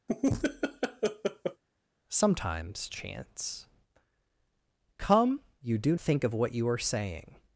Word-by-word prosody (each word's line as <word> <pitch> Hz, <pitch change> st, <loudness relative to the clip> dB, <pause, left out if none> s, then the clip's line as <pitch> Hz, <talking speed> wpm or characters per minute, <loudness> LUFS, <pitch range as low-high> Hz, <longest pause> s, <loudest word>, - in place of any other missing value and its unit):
"Sometimes 95 Hz, -, +2 dB
chance" -, -, -7 dB, 1.3 s
"Come! 240 Hz, +8 st, +5 dB, 0.2 s
you 115 Hz, -2 st, 0 dB
do 155 Hz, +10 st, +3 dB
think 150 Hz, -6 st, +1 dB
of 120 Hz, -, 0 dB
what 115 Hz, +1 st, +1 dB
you 120 Hz, -1 st, -1 dB
are 120 Hz, 0 st, +2 dB
saying. 100 Hz, -7 st, -2 dB
120 Hz, 85 wpm, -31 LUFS, 110-170 Hz, 1.3 s, Come